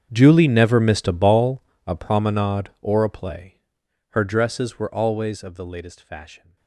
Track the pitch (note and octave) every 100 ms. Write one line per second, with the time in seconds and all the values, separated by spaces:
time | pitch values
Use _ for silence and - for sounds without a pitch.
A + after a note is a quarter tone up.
0 | _ A2+ C#3 E3 D#3 A2+ A2+ A#2+ A2 G#2
1 | - F2 G2 A2 B2 C3 _ _ - F2+
2 | - G#2+ G#2 G#2 G2+ G2+ G2 _ G#2 G#2+
3 | A2 - G2 E2 F2 _ _ _ _ _
4 | _ A2+ G2 A2 A#2 - A#2+ - G#2+ G#2
5 | A2+ G#2+ A2 G2+ F#2+ F2+ F2+ F2 E2+ -
6 | _ D#2+ D2+ - F2 _